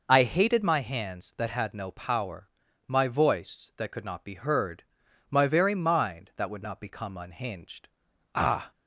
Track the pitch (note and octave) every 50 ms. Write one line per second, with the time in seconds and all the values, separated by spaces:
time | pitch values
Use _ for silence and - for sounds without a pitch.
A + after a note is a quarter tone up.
0 | _ - C3 C3+ B2+ A2 - E3+ G#3 A3+ A#3+ A3+ G#3 F3+ D#3+ D3 B2 G2+ C3+ A#2+
1 | G#2+ F#2+ F#2 F2+ - - _ - A#2 A2 A2 A#2+ A#2 G2+ - G2+ G2 F#2+ - -
2 | - - B2 A2+ G#2 F#2+ E2 F2 - _ _ _ _ _ _ _ _ - C3 C3+
3 | C3+ B2+ A#2+ C#3+ D#3 D3 A2 F2 - - - - - - _ - A2 - - A#2
4 | G2+ G2 F2+ - _ G2+ G2 F2 A#2+ C#3+ D3+ C3 G#2 F2+ E2+ - _ _ _ _
5 | _ _ _ _ _ _ C#3 C#3 C#3+ C3+ D3+ E3 F#3 G3 G#3 F#3+ E3 E3 E3+ D#3
6 | A#2+ G2 E2+ E2 F2+ _ _ - G#2 F#2 G#2 G2+ F#2+ G#2 F#2+ _ - G2 - -
7 | A2+ G2+ F#2+ F2+ F2 F2 E2+ - B2+ B2+ G2+ F2 E2+ - - - - _ _ _
8 | _ _ _ _ _ _ _ - - - - - - - _ _ _